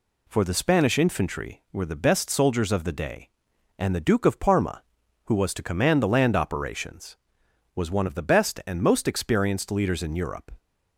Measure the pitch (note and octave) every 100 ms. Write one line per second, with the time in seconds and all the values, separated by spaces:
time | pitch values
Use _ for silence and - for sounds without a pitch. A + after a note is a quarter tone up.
0 | _ _ _ A2 F2+ F2+ - F3+ C3+ C3+
1 | F3 - F#2 - A1 - _ G2+ E2+ D#2+
2 | C#3+ F#3 - - C#3 A#2+ G2 G2+ E2+ C#2+
3 | C#2+ A#1 - _ _ _ _ - G2 F2
4 | D#2+ A3+ F3+ - - F#3 F2+ - _ _
5 | _ _ - G#2+ F#2+ - - F2 C#3 D3+
6 | G2+ B2 C3 F#2+ D#2 D2 C#2 A1+ - -
7 | - - _ _ _ _ _ - E2 G2+
8 | F#2+ D2+ D#2 F#3 G#3 - - F2 C3+ B3+
9 | - - - G#2+ G2+ G2 - G2+ G2 E2+
10 | E2 E2 D#2 G1+ - - _ _ _